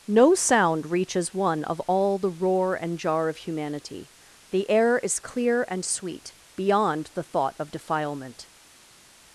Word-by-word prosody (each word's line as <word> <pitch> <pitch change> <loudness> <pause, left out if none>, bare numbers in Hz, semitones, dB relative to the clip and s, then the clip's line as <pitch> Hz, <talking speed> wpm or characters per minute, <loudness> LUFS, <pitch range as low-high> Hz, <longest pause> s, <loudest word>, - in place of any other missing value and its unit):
No 235 +10 +7
sound 170 - +4
reaches 180 0 -2
one 175 -5 0
of 170 +1 -5
all 195 +2 +1
the 195 0 -2
roar 185 +1 0
and 170 -1 -5
jar 160 -1 -1
of 160 - -7
humanity, 150 -3 -9 0.4
the 190 +1 -1
air 230 +3 +4
is 200 - -1
clear 245 0 0
and 185 -1 -5
sweet 180 -1 -4 0.2
beyond 190 -5 +1
the 180 - -6
thought 135 -2 -2
of 155 -1 -7
defilement. 150 -5 -6
180 Hz, 150 wpm, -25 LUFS, 160-200 Hz, 0.4 s, No